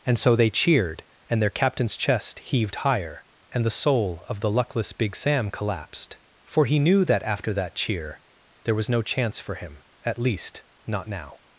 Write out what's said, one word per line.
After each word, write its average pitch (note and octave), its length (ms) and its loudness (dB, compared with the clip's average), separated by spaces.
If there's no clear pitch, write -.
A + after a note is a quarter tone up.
And A#2+ 120 4
so A#2+ 180 6
they A2+ 140 6
cheered, G#2 540 2
and A2+ 120 2
their G#2 80 4
captain's - 460 0
chest - 440 -2
heaved A2+ 360 -2
higher, F#2+ 500 -2
and A#2+ 120 -2
the A2+ 60 2
soul A2 580 0
of G#2 120 -6
the G#2+ 120 0
luckless A#2 420 -2
Big G#2+ 220 -2
Sam C3 360 0
collapsed, - 680 -6
for - 220 2
he C#3+ 140 2
knew F3+ 260 4
that A2+ 180 2
after G#2+ 300 -2
that F#2 220 -4
cheer D#2+ 460 -4
there A2+ 120 0
was G#2+ 140 -2
no A#2+ 120 2
chance A2+ 380 -2
for - 160 -6
him; D2 280 -14
at A#2 120 -2
least, A#2+ 460 -2
not G#2 220 -4
now. E2 320 -10